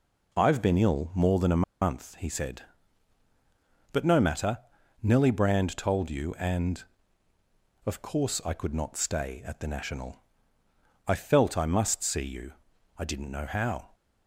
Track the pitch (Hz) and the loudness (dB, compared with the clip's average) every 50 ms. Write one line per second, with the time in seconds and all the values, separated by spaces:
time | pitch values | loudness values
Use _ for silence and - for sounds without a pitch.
0 | _ _ _ _ _ _ _ - 92 139 156 123 104 98 87 90 110 104 76 69 | _ _ _ _ _ _ _ 2 4 4 4 4 2 4 4 6 4 4 2 2
1 | 80 85 90 92 87 90 95 92 92 90 85 85 92 _ _ _ 98 87 65 62 | -2 -4 0 2 4 4 4 4 4 4 4 4 2 _ _ _ -2 -2 -2 -4
2 | - - - - - 78 - - 73 65 62 - - - _ _ _ _ _ _ | -12 -18 -14 -10 -10 -8 -6 -6 -6 -8 -8 -14 -20 -20 _ _ _ _ _ _
3 | _ _ _ _ _ _ _ _ _ _ _ _ _ _ _ _ _ _ - 139 | _ _ _ _ _ _ _ _ _ _ _ _ _ _ _ _ _ _ -4 0
4 | - 170 175 151 104 80 71 - - 101 120 - _ _ _ _ _ _ _ _ | 2 4 4 6 4 2 2 0 -2 -2 -4 -4 _ _ _ _ _ _ _ _
5 | - 104 117 135 143 131 110 92 104 98 101 98 95 87 - - - 101 98 98 | 0 4 4 6 6 4 4 4 2 4 4 2 2 0 -2 -4 -2 -2 0 0
6 | 92 76 76 69 73 85 - - 90 90 90 87 87 90 87 - - _ _ _ | -2 -4 -6 -6 -6 -6 -6 -4 -2 -2 0 0 0 -2 -2 -4 -8 _ _ _
7 | _ _ _ _ _ _ _ _ _ _ _ _ _ _ _ _ _ 110 - - | _ _ _ _ _ _ _ _ _ _ _ _ _ _ _ _ _ -8 -8 -8
8 | - - - 147 143 127 - - - 85 78 - - 82 73 80 73 - - - | -12 -6 -2 -2 -2 -2 -4 -6 -4 -6 -6 -4 -4 -4 -4 -4 -6 -6 -6 -6
9 | - - 87 78 69 67 64 64 - - 69 _ - 76 73 69 - - 76 65 | -4 -4 -2 -4 -4 -6 -10 -12 -10 -12 -10 _ -6 -6 -6 -6 -8 -8 -10 -10
10 | 64 65 - _ _ _ _ _ _ _ _ _ _ _ _ _ _ _ _ _ | -10 -12 -14 _ _ _ _ _ _ _ _ _ _ _ _ _ _ _ _ _
11 | _ - 95 - - - 147 143 120 87 - 90 80 80 85 104 107 - - - | _ -4 -4 -4 0 4 4 4 4 4 0 -2 0 2 2 0 0 0 -4 -4
12 | - - - 73 67 67 65 62 60 69 - _ _ _ _ _ _ _ _ - | -4 -6 -4 -4 -6 -6 -10 -10 -12 -14 -18 _ _ _ _ _ _ _ _ -10
13 | 90 82 - 69 71 67 67 73 76 78 - 104 113 120 90 65 - _ _ _ | -8 -8 -6 -8 -8 -8 -8 -8 -8 -6 -4 -4 -4 -4 -4 -6 -10 _ _ _
14 | _ _ _ _ _ | _ _ _ _ _